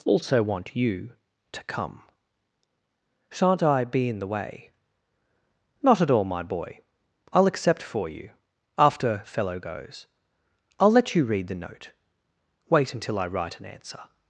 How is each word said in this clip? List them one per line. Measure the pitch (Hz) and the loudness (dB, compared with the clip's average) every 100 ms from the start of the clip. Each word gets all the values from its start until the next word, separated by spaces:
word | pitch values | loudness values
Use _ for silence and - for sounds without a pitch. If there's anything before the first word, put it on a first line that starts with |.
"Also | - 196 - 123 | 4 2 4 0
want | 104 95 - | 2 -4 -4
you | 123 123 92 110 _ _ _ _ | -2 -2 -2 -10 _ _ _ _
to | - | -16
come." | - - 80 - _ _ _ _ _ _ _ _ _ _ _ _ _ | -10 -8 -8 -10 _ _ _ _ _ _ _ _ _ _ _ _ _
"Sha'n't | - 185 185 | 0 2 4
I | 160 135 | 4 2
be | 123 135 123 | 0 0 -2
in | 104 | -4
the | 98 | -4
way?" | 104 - - - _ _ _ _ _ _ _ _ _ _ _ | -6 -6 -12 -20 _ _ _ _ _ _ _ _ _ _ _
"Not | 277 196 | 4 4
at | 156 | 4
all, | 120 | 4
my | 95 87 | 2 -4
boy. | 87 90 80 - _ _ _ _ _ | -6 -6 -8 -14 _ _ _ _ _
I'll | 175 190 | 2 2
accept | - - 165 | 2 0 0
for | - 113 85 | -4 -6 -6
you. | 78 - _ _ _ _ - | -10 -18 _ _ _ _ 4
After | 147 - 123 101 - | 4 4 -2 -2 -6
fellow | - 98 90 | -6 -4 -6
goes, | 87 78 - - - _ _ _ _ _ _ _ | -10 -12 -14 -20 -20 _ _ _ _ _ _ _
I'll | 202 | 6
let | 240 240 180 | 6 4 0
you | |
read | 117 101 87 | 2 -2 -4
the | 92 | -8
note. | 87 - - _ _ _ _ _ _ _ _ | -10 -16 -20 _ _ _ _ _ _ _ _
Wait | 160 131 | 2 2
until | 117 - 104 | -6 -6 -4
I | 90 | -2
write | 92 85 - | -4 -6 -10
an | 101 | -16
answer." | - - - - _ | -18 -20 -20 -20 _